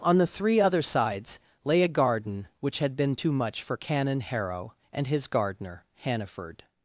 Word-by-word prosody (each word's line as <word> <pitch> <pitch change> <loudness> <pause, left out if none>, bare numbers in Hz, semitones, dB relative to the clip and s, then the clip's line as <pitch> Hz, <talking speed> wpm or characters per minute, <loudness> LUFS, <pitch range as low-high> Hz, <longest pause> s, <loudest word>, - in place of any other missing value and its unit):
On 175 +1 +6
the 180 - +7
three 215 +6 +2
other 185 -4 +5
sides 105 -6 -1 0.3
lay 160 +6 +5
a 170 -3 +1
garden 110 -8 +1
which 140 0 -2
had 140 -3 0
been 140 -2 +1
too 160 - 0
much 120 -6 -2
for - - -4
Canon 135 -3 -1
Harrow 100 -5 -5 0.2
and 140 -1 -3
his 150 -2 0
gardener 95 -4 -3
Hannaford. 115 -8 -6
135 Hz, 175 wpm, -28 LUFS, 105-150 Hz, 0.3 s, the